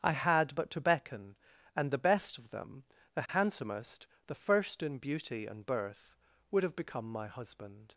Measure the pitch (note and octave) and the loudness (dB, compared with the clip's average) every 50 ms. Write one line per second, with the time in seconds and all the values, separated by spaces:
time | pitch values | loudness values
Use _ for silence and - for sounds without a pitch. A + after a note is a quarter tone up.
0 | - E3 D#3 C3+ - F3 E3 D#3+ D#3+ C#3+ C#3+ E3+ - - - E3 C#3 E3+ E3+ D3 | 4 2 2 4 4 6 6 6 4 4 0 -4 -4 -2 -6 0 4 4 4 4
1 | _ - B2+ G#2 G2 G2 G2+ _ _ _ _ _ _ _ _ D#3 C#3+ C#3+ C3 C3 | _ -10 -12 -12 -12 -14 -18 _ _ _ _ _ _ _ _ -2 0 0 0 4
2 | - F3+ G3+ G3 - - - - A#2+ A#2 A2+ G#2+ - - G#2+ C3+ C3 _ _ _ | 6 6 6 6 2 -6 -10 -12 -14 -10 -10 -8 -8 -10 -14 -18 -20 _ _ _
3 | _ _ _ D#3 B2+ - - F#3 G3+ G#3 - - B2+ G#2+ G#2 G#2 A#2 - - - | _ _ _ -6 -6 0 0 2 2 2 0 -4 -6 -6 -6 -6 -8 -12 -14 -16
4 | - _ _ _ _ - C#3+ - - - G3+ G#3 G3 - - - E3 D3+ C#3+ B2 | -18 _ _ _ _ -12 -12 -6 2 4 4 4 4 0 -6 -4 -4 -4 -4 -6
5 | A2 C#3 D3 D#3 - - B2+ A2 G#2+ A2+ A2 G#2+ G2+ - C3 A2+ G2+ G2+ G2 - | -4 -4 -4 -4 -4 -6 -6 -6 -6 -8 -10 -10 -4 -2 -2 0 -2 -4 -8 -12
6 | _ - _ _ _ _ _ _ _ _ G3+ G3 F#3 F3 - - E3 - - B2+ | _ -20 _ _ _ _ _ _ _ _ 2 2 2 2 -2 -6 -8 -6 -6 -6
7 | A2+ A2+ A2+ A2 G#2+ G#2 - C3 A#2+ - - - G#2 G2+ G2+ G#2 G#2+ G#2+ - | -6 -4 -6 -6 -6 -6 -8 -10 -12 -12 -12 -14 -14 -14 -14 -18 -20 -20 -20